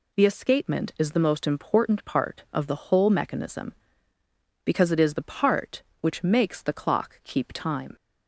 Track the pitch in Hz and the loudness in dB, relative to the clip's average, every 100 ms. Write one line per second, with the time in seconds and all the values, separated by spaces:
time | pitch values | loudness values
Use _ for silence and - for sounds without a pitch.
0 | _ - 202 - - 269 - 143 - - | _ 2 2 2 0 2 2 -2 -4 -4
1 | 151 165 160 151 151 143 - 220 - 208 | -2 2 2 0 -2 -4 0 0 2 -2
2 | - 143 - - _ - 143 143 - 185 | 0 -2 -2 -10 _ -6 -4 -6 2 4
3 | 202 180 - 131 - - - - _ _ | 4 2 -2 -6 -8 -10 -12 -16 _ _
4 | _ _ _ _ _ _ - 170 175 160 | _ _ _ _ _ _ -4 2 2 4
5 | 156 147 - - 277 165 - - _ _ | 2 0 -10 -2 0 0 -4 -18 _ _
6 | 160 - 175 233 208 - - - - 135 | -4 -2 0 2 0 -2 -6 -4 -2 -2
7 | - - - - - - 165 139 135 - | -2 -16 -6 -4 -4 -6 -4 -4 -8 -16
8 | _ _ | _ _